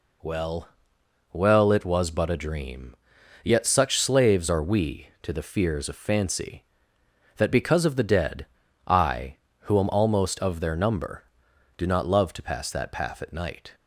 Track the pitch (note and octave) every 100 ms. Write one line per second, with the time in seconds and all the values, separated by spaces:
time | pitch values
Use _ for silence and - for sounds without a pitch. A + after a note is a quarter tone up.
0 | _ _ E2 D#2+ D#2+ E2+ - _ _ _
1 | _ _ _ E2+ G2+ G#2+ G#2 G#2 F#2 F2
2 | F2 E2 E2 E2+ D2+ D#2 C2+ B1+ C#2 -
3 | _ _ _ - - A#2 - - C3+ -
4 | - C3 A#2+ G2 E2+ E2+ D#2 G#2+ D2+ B1+
5 | - _ - D#2+ - - F2 D2 D2 -
6 | - G#2+ F#2+ - - - _ _ _ _
7 | _ _ _ - G#2+ B2 - E3+ E3 C3
8 | G#2+ G2+ D2+ - - _ _ _ - F#2
9 | D#2 B1 C2+ - _ _ - G#2 F#2+ G2+
10 | A2 G#2 F#2+ - G2 E2 E2 D#2+ G#2 G2+
11 | - - _ _ _ _ _ - F2 F2+
12 | F2 G2+ F#2 - - C2 - C#2 - -
13 | C2+ - - E2 E2+ - - _